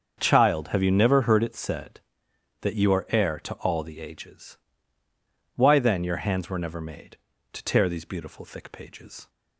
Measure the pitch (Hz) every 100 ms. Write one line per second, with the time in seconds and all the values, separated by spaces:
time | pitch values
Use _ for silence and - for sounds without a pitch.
0 | _ _ - 135 113 80 76 101 95 98
1 | 117 135 123 107 113 - - 76 - -
2 | _ _ _ _ _ _ 104 104 101 95
3 | - 113 90 76 - - 92 82 80 78
4 | 80 78 90 78 - - _ _ _ _
5 | _ _ _ _ _ - 131 147 120 92
6 | 87 85 87 92 87 92 85 82 80 76
7 | - - _ _ _ - - 120 92 85
8 | - 87 - - 87 - - - 87 -
9 | - - - _ _